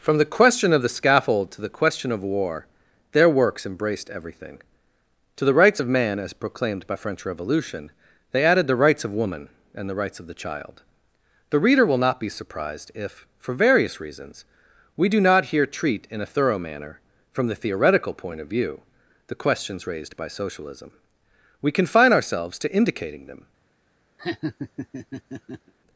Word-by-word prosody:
From 155 - +2
the 150 - +4
question 235 -4 +5
of 150 - +4
the 120 - -1
scaffold 135 - +2
to - - -16
the 105 - -6
question 160 -2 -1
of 110 -4 -5
war, 95 -5 -4 0.5
their 165 +3 +7
works 135 -8 +1
embraced 100 +1 -6
everything. - - -14 0.8
To 140 - -4
the 140 - +5
rights 195 +6 +7
of 140 -4 -2
man, 115 -6 0
as 95 - -9
proclaimed 105 -7 -6
by - - -4
French - - -9
Revolution, 75 +1 -5 0.4
they 130 +4 +1
added 180 -3 +4
the 130 - +2
rights 150 +3 +4
of 115 - -6
woman 95 -9 -5 0.3
and 100 -1 -9
the 95 - -7
rights 100 -2 -6
of - - -18
the - - -13
child. - - -12 0.7
The 145 - +2
reader 255 - +6
will 135 - +1
not 130 +1 0
be 110 - -5
surprised 75 -5 -10
if, - - -11
for - - -7
various - - +3
reasons, 75 -3 -15 0.5
we 180 +6 +2
do 215 +1 +2
not 185 -1 +5
here 145 -3 +1
treat 120 -6 -4
in 110 -1 -9
a - - -5
thorough 130 -6 0
manner, 75 -3 -12 0.3
from 125 -3 -2
the 105 - -5
theoretical 100 -4 +2
point 85 -3 -12
of 75 -2 -13
view, - - -4 0.4
the - - -9
questions - - -3
raised 80 -3 -10
by - - -10
socialism. - - -11 0.7
We 145 +1 -1
confine 225 +8 +6
ourselves 85 +2 -1
to 150 - -5
indicating 210 +4 -2
them. - - -20
125 Hz, 170 wpm, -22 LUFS, 95-155 Hz, 0.8 s, their